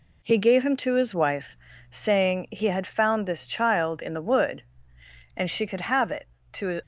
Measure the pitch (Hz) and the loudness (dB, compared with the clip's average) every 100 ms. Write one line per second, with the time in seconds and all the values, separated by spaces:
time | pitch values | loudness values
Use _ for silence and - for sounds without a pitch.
0 | _ _ - 226 220 254 269 269 254 254 | _ _ 0 4 6 4 4 0 2 0
1 | 247 180 147 143 - - - - - - | 0 2 0 0 -8 -20 -20 -20 -10 -4
2 | - 202 185 185 - 196 208 185 190 - | 2 2 2 0 -6 -4 -2 -2 -4 0
3 | 220 220 190 170 - - 233 196 160 160 | 0 0 -2 -4 -4 -2 0 2 0 -4
4 | - 160 170 254 170 - - - - - | -6 -6 0 2 0 -4 -16 -20 -20 -20
5 | - - - - 180 - 214 180 185 269 | -20 -20 -16 -6 -2 -2 -2 -6 -2 0
6 | 208 - - _ _ - 190 175 | 0 -4 -10 _ _ -8 -6 -4